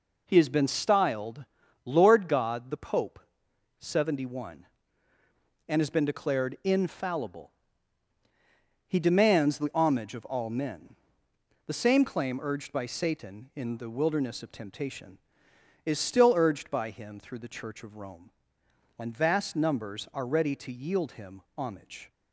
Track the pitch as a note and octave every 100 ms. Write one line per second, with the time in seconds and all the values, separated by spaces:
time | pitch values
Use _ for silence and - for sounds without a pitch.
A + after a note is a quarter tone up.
0 | _ _ _ F3+ C#3+ D3 C#3 - - G3+
1 | E3+ A2 G#2+ A#2+ C3 _ _ _ B2+ D3
2 | G3 A3+ F3+ C#3+ A2+ A#2+ B2 D3 - G3
3 | G#2 - _ _ _ _ _ _ - D#3+
4 | D3+ C#3 B2+ B2+ G2 D2+ - _ _ _
5 | _ _ _ _ _ _ - D#3 D3+ D#3+
6 | C#3+ - D3+ C3+ B2+ - G3 F#3+ F3+ -
7 | F#3 E3 A2 F2+ D2 _ _ _ _ _
8 | _ _ _ _ _ _ _ _ _ F#3
9 | E3 F3+ G#3+ F3+ D3 C#3+ D3 D#3+ D#3+ B2+
10 | G#2+ A#2+ - B2+ A2+ A#2+ C#3 E2+ F2+ -
11 | _ _ _ _ _ _ - - A#3+ C4+
12 | C4+ F3 C3 B2+ C#3+ C#3+ - C#3 B2 -
13 | E3+ D#3 G2+ G2+ C3 - A#2 A#2 A#2+ A#2
14 | D#3 D3+ B2+ - A2+ - G#2 - C#3 -
15 | F#2 F#2+ _ _ _ _ _ _ - D3+
16 | - B3 A#3+ F3 E3 D3 - C3 A2+ A2+
17 | G#2 G#2 - A#2+ A2+ - A2+ - A2 G#2+
18 | G2 E2+ F#2+ _ _ _ _ _ _ -
19 | A#2 A2+ D#3+ F#3+ - D#3 D#3+ C3+ G#2+ G#2
20 | - C#3+ B2 D#3 D#3 C#3 - B2 C#3+ F#3+
21 | E3 - G2 G2 _ - B2+ G2 - -
22 | - _ _